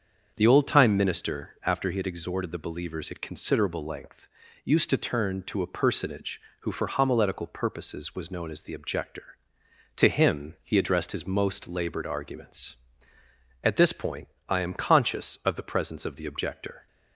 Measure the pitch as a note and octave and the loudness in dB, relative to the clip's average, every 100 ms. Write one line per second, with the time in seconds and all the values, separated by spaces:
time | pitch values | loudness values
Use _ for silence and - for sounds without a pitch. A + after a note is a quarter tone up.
0 | _ _ _ - A2 C3+ C#3+ D3 B2 G2 | _ _ _ 4 8 8 6 6 6 6
1 | G2 F2 - D2 D2+ - - F2+ F#2 F#2 | 2 0 -4 -6 -8 -4 -2 0 0 -2
2 | F#2 F2 E2 F#2 F2+ E2 E2+ E2 F2 D#2+ | -4 -4 -4 -4 -4 -6 -6 -6 -6 -6
3 | - - - F2 - B2+ G2 E2 D2+ C#2+ | -8 -10 -10 -8 0 2 2 0 -6 -8
4 | C2+ - - _ - _ - D#3+ - C3 | -10 -20 -20 _ -20 _ 0 2 2 0
5 | - A#2+ G2+ F#2+ - G2+ F2 - B2+ - | 0 0 0 -2 -4 -4 -4 2 0 2
6 | D#2+ D2 - - - _ - - G2+ - | -6 -6 -10 -12 -18 _ -6 -4 -2 2
7 | C3+ A#2+ G2+ - E2+ - A2+ - - D#2+ | 2 4 2 0 -8 -4 -4 -4 -8 -8
8 | D2 F#2 E2+ F2+ E2 D2+ - D#2 D2 E2 | -8 -8 -6 -6 -6 -8 -8 -10 -4 -4
9 | - - - - _ _ _ _ _ - | -4 -14 -18 -20 _ _ _ _ _ 4
10 | A2 - D3+ D2+ D2+ - _ G2+ F2 F2+ | 4 6 2 2 -8 -14 _ 0 4 0
11 | - E2+ E2 G2 G2+ - - F2 E2+ E2 | 0 -6 -2 0 0 -2 -8 -4 -4 -6
12 | D#2 D2 D2 D2+ D#2 - - - _ _ | -6 -6 -8 -14 -12 -12 -12 -14 _ _
13 | _ _ _ _ _ _ A2+ G#2+ C3 - | _ _ _ _ _ _ -2 4 2 2
14 | E2+ D2 - _ - F#2 F2+ - - D#3 | -6 -6 -12 _ -2 0 0 -4 4 4
15 | A#2+ G#2 - - - F2+ - F#2+ E2+ D#2+ | 4 -4 -6 -4 -4 -4 -4 -2 -2 -4
16 | E2 C#2+ D#2 C#2+ D2 - - - _ _ | -8 -6 -8 -4 -6 -6 -14 -14 _ _
17 | _ | _